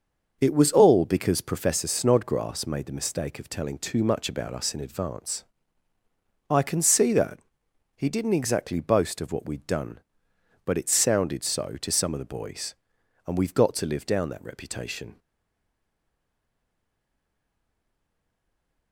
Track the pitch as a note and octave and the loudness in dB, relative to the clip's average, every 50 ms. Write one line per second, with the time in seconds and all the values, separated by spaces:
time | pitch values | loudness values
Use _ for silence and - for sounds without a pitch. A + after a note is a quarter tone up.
0 | _ _ _ _ _ _ _ _ C3+ C3+ D3 D3 D3 C#3+ - D3 E3+ E3 B2 F#2 | _ _ _ _ _ _ _ _ 0 2 6 6 4 6 8 8 10 10 8 6
1 | E2 - F#2+ F2+ - G#2 F2 - - - - - - F2+ E2 - - E2 - - | 4 2 0 0 2 0 0 0 -2 -6 -8 -2 0 0 0 0 -4 -4 -4 0
2 | - A#2+ B2 A#2+ - - - A1+ A1 A1+ - - - - D#2 C#2+ C2+ C2 C2+ C#2 | 4 4 4 4 2 0 -4 -2 -2 -6 -8 -8 -6 -4 -6 -6 -6 -6 -8 -8
3 | - - - - D#2 C#2+ - - - - - - D#2 C#2+ C#2+ - - - - A#2 | -8 -6 -6 -6 -6 -6 -8 -12 -14 -10 -8 -6 -6 -6 -6 -8 -8 -2 0 0
4 | A2 A2 A2+ - - - - - A#1 A1 B1 B1+ - - - D2 C#2 C2 - - | 2 2 0 -2 -4 -8 -6 -6 -8 -8 -8 -6 -6 -6 -6 -6 -10 -8 -6 -6
5 | F#2 D#2 A#1+ G1+ _ - - - - _ _ _ _ _ _ _ _ _ _ _ | -6 -6 -8 -10 _ -10 -10 -10 -12 _ _ _ _ _ _ _ _ _ _ _
6 | _ _ _ _ _ _ _ _ _ _ D3+ C#3+ C#3 - - E3+ E3 - - - | _ _ _ _ _ _ _ _ _ _ 2 2 2 2 -2 0 2 2 4 4
7 | A3 A#3+ A3 C#3 D#2 - - - _ _ _ _ _ _ _ _ _ _ _ _ | 4 4 4 2 2 0 -4 -18 _ _ _ _ _ _ _ _ _ _ _ _
8 | C#3 C#3+ D3 A3+ A3+ A3+ G3+ D#3 B2 A2 A#2+ - - - F2+ E2+ D2+ - A2 G#2 | -4 -4 -2 -2 -2 0 0 0 0 0 0 -2 -2 -2 -4 -4 2 4 4 4
9 | E2+ - - - E2+ D2 - C2 - - D2+ C2+ _ - F2 D#2 C2+ A1+ A1+ - | 4 0 -4 -8 -6 -6 -6 -6 -6 -6 -10 -8 _ -4 -4 -4 -4 -8 -12 -18
10 | _ _ _ _ _ _ _ _ _ _ _ _ _ - F2+ E2 - - - - | _ _ _ _ _ _ _ _ _ _ _ _ _ -2 -2 -2 0 0 0 2
11 | - B2 A2 G2+ F#2 D2+ D2 B1+ - - - - - G1+ B1 C#2 - - F2 - | 4 4 4 2 2 0 -4 -6 -6 -6 -4 -4 -6 -8 -8 -10 -6 -2 -2 0
12 | F#2 E2+ - - C2 - - A#1 - - - - - - - _ _ _ _ _ | 0 -2 -4 -6 -8 -10 -10 -10 -10 -10 -10 -10 -12 -12 -12 _ _ _ _ _
13 | _ _ _ _ _ - F2 F2+ F#2+ F2 - - A#2+ - - - - D#2 D2 C#2+ | _ _ _ _ _ -4 0 0 0 2 4 4 4 4 2 -4 -4 -4 -4 -4
14 | - - G#2 G2 F2 D2 A#1+ - - A1+ - - - - - - B1 - - - | -2 -2 -2 -2 -2 -4 -8 -12 -14 -16 -16 -16 -16 -12 -10 -10 -8 -10 -10 -12
15 | - A1 - _ _ _ _ _ _ _ _ _ _ _ _ _ _ _ _ _ | -12 -16 -16 _ _ _ _ _ _ _ _ _ _ _ _ _ _ _ _ _
16 | _ _ _ _ _ _ _ _ _ _ _ _ _ _ _ _ _ _ _ _ | _ _ _ _ _ _ _ _ _ _ _ _ _ _ _ _ _ _ _ _
17 | _ _ _ _ _ _ _ _ _ _ _ _ _ _ _ _ _ _ _ _ | _ _ _ _ _ _ _ _ _ _ _ _ _ _ _ _ _ _ _ _
18 | _ _ _ _ _ _ _ _ _ _ _ _ _ _ _ _ _ _ | _ _ _ _ _ _ _ _ _ _ _ _ _ _ _ _ _ _